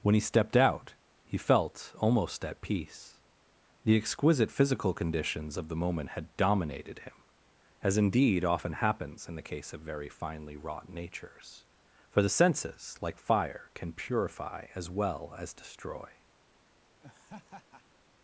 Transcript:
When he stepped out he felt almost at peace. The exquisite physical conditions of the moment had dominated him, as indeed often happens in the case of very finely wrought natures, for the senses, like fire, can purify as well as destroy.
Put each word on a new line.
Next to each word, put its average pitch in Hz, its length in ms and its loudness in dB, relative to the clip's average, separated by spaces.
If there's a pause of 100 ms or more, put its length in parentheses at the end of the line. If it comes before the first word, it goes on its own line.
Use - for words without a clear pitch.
When 104 140 6
he 107 60 6
stepped 110 360 2
out 123 380 4 (280)
he - 140 -6
felt - 600 2
almost 110 440 2
at 78 180 -8
peace. - 600 -6 (640)
The 110 100 6
exquisite 127 540 2
physical 120 460 2
conditions 78 640 -4
of 80 100 -8
the 82 80 -4
moment 85 340 -2
had - 280 -10
dominated 95 640 0
him, - 260 -18 (580)
as 98 140 2
indeed 104 460 4
often 85 300 0
happens 76 540 -4
in 82 80 -8
the 80 120 -12
case 76 260 -10
of 78 80 -12
very 76 260 -8
finely 78 480 -10
wrought 78 320 -10
natures, - 760 -14 (420)
for - 140 4
the 101 80 4
senses, - 720 2
like 85 180 -6
fire, 92 540 0
can 85 200 -8
purify - 800 -6
as 87 160 -8
well 87 480 -2
as 85 140 -10
destroy. - 680 -14 (2000)